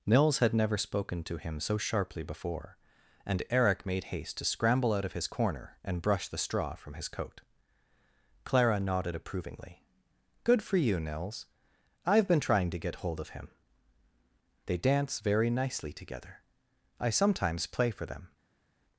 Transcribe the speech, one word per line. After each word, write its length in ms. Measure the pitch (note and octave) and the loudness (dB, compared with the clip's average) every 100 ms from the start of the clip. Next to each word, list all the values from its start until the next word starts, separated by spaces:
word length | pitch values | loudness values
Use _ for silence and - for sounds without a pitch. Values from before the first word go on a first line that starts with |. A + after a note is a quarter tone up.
Nils 340 | - B2 D3+ C#3 | 6 6 6 4
had 140 | A#2 | 2
never 240 | A2+ G#2+ G#2 | 4 2 0
spoken 460 | - G#2 - F2 | -2 -4 -2 -6
to 120 | E2 E2 | -4 -6
him 220 | E2 D#2 | -4 -6
so 180 | - F2 | -2 -2
sharply 460 | - G#2+ F#2+ E2+ | 0 -2 -2 -6
before, 540 | D#2+ - F2 E2 - - _ _ _ _ | -8 -6 -4 -6 -8 -18 _ _ _ _
and 180 | - F#2+ - | -4 -2 0
Eric 360 | B2+ A2+ F#2+ | 2 4 2
made 200 | F#2+ F#2 | -2 -4
haste 320 | - E2+ D#2 - | -2 -8 -6 -6
to 80 | |
scramble 480 | - - A2+ B2+ B2 | -6 0 2 4 2
out 120 | G2+ | 0
of 80 | F#2+ | -2
his 140 | F2 - | -4 -6
corner 500 | - A2 C#2 A1 - | 0 0 0 -10 -12
and 180 | - F2+ | -4 0
brush 260 | G2+ G2 - | 2 0 0
the 120 | - | -6
straw 340 | - G#2+ D2+ | -2 -2 -2
from 220 | - D2+ | -6 -12
his 120 | D2 - | -10 -8
coat. 340 | - D2+ - _ _ _ _ _ _ _ _ _ _ | -6 -8 -10 _ _ _ _ _ _ _ _ _ _
Clara 340 | - C3 A#2+ G#2 | 0 4 4 4
nodded 360 | G2 F#2 F2+ | 2 0 -2
approvingly. 680 | E2 - F#2 - - - - _ _ _ _ _ _ | -6 -6 -6 -6 -10 -14 -16 _ _ _ _ _ _
"Good 180 | - A#3+ | 2 2
for 140 | - F#3+ | 4 2
you, 240 | B2+ F2+ | 4 2
Nils. 460 | D#2 D2+ F#2 - - _ _ _ _ _ - | 0 -4 -6 -10 -16 _ _ _ _ _ 2
I've 220 | G#3+ G3+ | 2 4
been 120 | E3 | 2
trying 300 | - G#2+ F2+ | 4 2 2
to 80 | E2+ | -2
get 180 | F2 - | -6 -4
hold 220 | F2+ D#2+ | -4 -4
of 120 | D#2 | -8
him. 200 | - - _ _ _ _ _ _ _ _ _ _ _ - | -10 -14 _ _ _ _ _ _ _ _ _ _ _ -4
They 100 | F2 | 0
dance 420 | B2+ C#3 C#3+ - | 4 2 0 -2
very 320 | G#2 G#2+ A#2 | 2 2 2
nicely 460 | A#2+ C3 - D2+ | 0 -2 -4 -8
together; 480 | - E2+ B1+ - - _ _ _ _ _ _ | -10 -10 -10 -12 -20 _ _ _ _ _ _
I 80 | A#2+ | -2
sometimes 580 | - G#3 F#3+ F2 E2+ - | 2 2 2 0 0 -4
play 240 | - B2 | 0 0
for 140 | - | 0
them." 260 | E2 - F2+ _ _ _ _ _ _ | -6 -8 -12 _ _ _ _ _ _